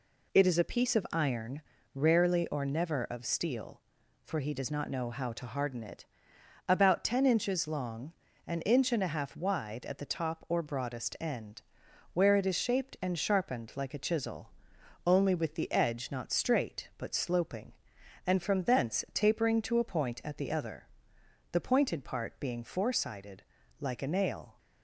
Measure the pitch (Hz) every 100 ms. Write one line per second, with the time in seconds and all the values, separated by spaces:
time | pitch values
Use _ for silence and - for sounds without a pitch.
0 | _ _ _ 190 180 165 170 240 247 214
1 | 170 165 143 120 113 143 _ _ _ 135
2 | 151 170 175 175 170 143 139 151 170 143
3 | 113 120 123 - 170 117 98 - _ _
4 | _ _ - 156 139 139 131 147 147 135
5 | 120 117 127 113 120 131 143 127 107 -
6 | - _ _ - - - - 180 196 180
7 | - 247 269 226 - 185 - 156 120 113
8 | 143 _ _ _ - 170 - 254 254 233
9 | 180 156 143 147 185 175 107 117 - 135
10 | - - 165 165 - 170 151 139 123 120
11 | - - 160 123 107 107 _ _ - -
12 | - 170 196 202 190 180 - 254 262 -
13 | 185 170 - 202 - 120 113 - 135 139
14 | - 165 120 78 - - - - - -
15 | - 185 196 180 160 - - 202 131 120
16 | - 135 - - - 220 113 - - -
17 | 135 - - 180 165 110 - - _ -
18 | - - - 190 - 190 180 247 117 -
19 | - - 214 220 226 226 - 233 233 165
20 | 127 117 - 147 127 156 117 76 - -
21 | _ - - _ _ 175 - 262 277 156
22 | - 127 113 - 139 117 117 - 220 247
23 | 131 104 101 98 _ _ _ _ 143 123
24 | 139 185 180 92 107 - _ _